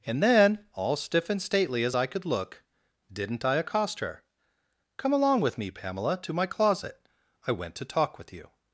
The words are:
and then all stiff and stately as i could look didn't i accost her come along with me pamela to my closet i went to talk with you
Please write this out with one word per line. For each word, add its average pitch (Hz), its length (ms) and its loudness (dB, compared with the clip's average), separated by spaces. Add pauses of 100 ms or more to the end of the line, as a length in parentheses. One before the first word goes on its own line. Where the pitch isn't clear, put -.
and 123 180 0
then 214 500 6
all 104 220 0
stiff - 340 -2
and 202 120 -2
stately 139 420 0
as 123 120 0
i 127 120 2
could 180 200 -8
look 113 380 -2 (480)
didn't 101 320 -4
i 131 140 2
accost 202 420 -2
her 85 240 -8 (720)
come 269 160 0
along 277 280 4
with 131 160 0
me 101 140 -4
pamela 98 500 -4
to - 120 -8
my 175 120 0
closet 190 640 -2 (380)
i 131 60 0
went 87 240 -4
to 135 100 -8
talk - 320 -2
with - 140 -18
you 85 180 -14 (240)